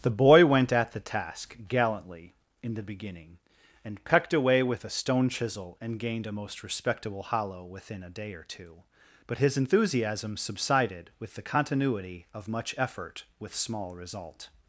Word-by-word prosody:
The 125 Hz, -, +2 dB
boy 140 Hz, +9 st, +10 dB
went 135 Hz, -4 st, +4 dB
at 115 Hz, -1 st, +2 dB
the 110 Hz, -, -7 dB
task -, -, -7 dB
gallantly, 95 Hz, -8 st, -2 dB, 0.3 s
in 115 Hz, -2 st, -6 dB
the 110 Hz, 0 st, -8 dB
beginning, 95 Hz, -5 st, -13 dB, 0.5 s
and 105 Hz, -2 st, -13 dB
pecked 170 Hz, +1 st, +3 dB
away 130 Hz, -4 st, +4 dB
with 120 Hz, -3 st, -3 dB
a -, -, -10 dB
stone 130 Hz, +2 st, +1 dB
chisel 110 Hz, -8 st, -6 dB
and 115 Hz, -1 st, -7 dB
gained 115 Hz, -1 st, -5 dB
a -, -, -9 dB
most 105 Hz, -1 st, -9 dB
respectable 100 Hz, -3 st, -4 dB
hollow 95 Hz, -3 st, -5 dB
within 95 Hz, +2 st, -14 dB
a 90 Hz, -, -16 dB
day 105 Hz, +3 st, -11 dB
or 80 Hz, -3 st, -15 dB
two, 85 Hz, -1 st, -16 dB, 0.4 s
but 120 Hz, 0 st, -6 dB
his 140 Hz, 0 st, +2 dB
enthusiasm 120 Hz, -, 0 dB
subsided 110 Hz, -, -1 dB
with -, -, -13 dB
the -, -, -11 dB
continuity 130 Hz, -, -2 dB
of 105 Hz, 0 st, -13 dB
much 115 Hz, 0 st, -5 dB
effort -, -, -6 dB, 0.2 s
with -, -, -13 dB
small 100 Hz, -5 st, -4 dB
result. 90 Hz, 0 st, -13 dB
110 Hz, 170 wpm, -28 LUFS, 95-125 Hz, 0.5 s, boy